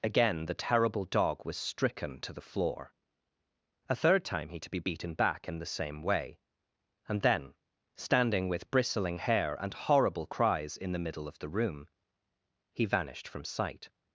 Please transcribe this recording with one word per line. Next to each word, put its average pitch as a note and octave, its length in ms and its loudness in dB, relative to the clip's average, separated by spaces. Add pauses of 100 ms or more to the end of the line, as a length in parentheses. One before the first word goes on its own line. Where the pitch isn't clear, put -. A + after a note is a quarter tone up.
Again G#2 420 2
the E2 100 -2
terrible A2+ 500 2
dog F2+ 400 0
was E2 120 -6
stricken - 640 -4
to - 120 -10
the - 140 -12
floor. E2 460 -2 (920)
A C3 80 0
third F3 300 4
time D2+ 260 -4
he E2 100 -8
to - 120 -12
be F#2 80 -2
beaten E2+ 360 -4
back F#2 340 0
in E2 100 -4
the E2 80 -6
same D2+ 360 -4
way. D#2+ 360 0 (720)
And G#2 140 0
then, F2+ 320 2 (420)
standing A2 520 2
with F2 220 -2
bristling F#2+ 480 2
hair E2+ 420 2
and G2 140 -4
horrible G#2 520 2
cries E2 500 0
in F#2 160 -4
the F2+ 60 0
middle D#2 280 -4
of - 140 -10
the D#2 80 -6
room, D#2+ 380 -2 (840)
he A#2 120 0
vanished F2 420 -2
from - 160 -10
sight. - 480 -6 (240)